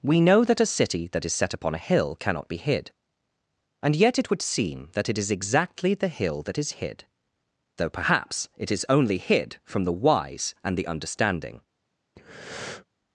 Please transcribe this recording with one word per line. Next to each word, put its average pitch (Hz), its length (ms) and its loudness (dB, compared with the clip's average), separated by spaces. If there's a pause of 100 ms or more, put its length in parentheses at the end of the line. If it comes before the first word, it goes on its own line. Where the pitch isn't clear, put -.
We 151 160 4
know 185 240 8
that 233 160 2
a 226 60 6
city 87 460 -2
that 82 140 -4
is 82 80 -2
set - 200 0
upon 78 220 -4
a 80 40 -8
hill 90 360 0
cannot - 340 -4
be 85 100 -6
hid; 117 340 -2 (920)
and 151 120 4
yet 220 220 4
it 262 120 -2
would 196 120 0
seem 71 520 -4
that 104 160 -2
it 107 80 0
is 104 140 -2
exactly 131 640 0
the 196 140 -2
hill 82 360 -2
that - 140 -4
is 147 160 -4
hid; - 320 -10 (720)
though 82 120 -2
perhaps - 680 -2
it - 140 -6
is 95 180 -2
only 131 280 4
hid - 480 0
from 101 180 -2
the 87 100 0
wise 92 680 0
and 92 140 0
the 90 100 -2
understanding. 80 760 -4 (1500)